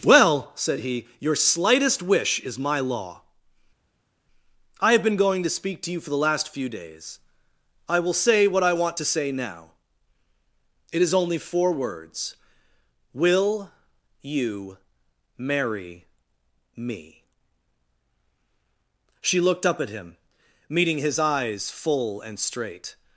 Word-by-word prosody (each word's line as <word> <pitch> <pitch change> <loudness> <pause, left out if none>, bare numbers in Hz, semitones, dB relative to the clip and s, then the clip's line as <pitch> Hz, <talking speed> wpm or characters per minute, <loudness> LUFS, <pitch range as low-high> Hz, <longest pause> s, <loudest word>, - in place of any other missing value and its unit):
"Well," - - +7
said - - -1
he, 125 -2 -5
"your 155 +1 0
slightest 205 - +4
wish 190 +3 +2
is 125 - -9
my 145 +2 -1
law. 120 -9 -5 1.6
I 230 - +5
have 230 -1 +6
been 220 -2 +2
going 195 -2 +2
to 165 - -1
speak 190 -3 -5
to 170 - -4
you 175 -1 -5
for 160 - -13
the 145 - -2
last 155 +1 +1
few 135 -3 -6
days. 80 -8 -13 0.7
I 175 +1 +2
will 175 0 -1
say 205 +4 +5
what 190 -1 +1
I 180 0 +4
want 170 -1 -1
to 155 - -3
say 145 -2 0
now. 95 -12 -8 1.2
It 165 - -1
is 180 -1 +3
only 175 -3 +1
four 175 +2 0
words. 85 - -6 0.8
Will 190 - +2 0.5
you 110 -9 -5 0.6
marry 110 -10 -4 0.7
me?" 115 -10 -10 2.0
She 180 -1 +3
looked 180 0 +1
up 175 -2 +2
at - - -4
him, 90 -6 -13 0.5
meeting 165 -1 +2
his 150 0 -1
eyes 135 -10 -1
full 120 -10 -3
and 110 -2 -12
straight. - - -5
150 Hz, 130 wpm, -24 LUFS, 115-175 Hz, 2.0 s, Well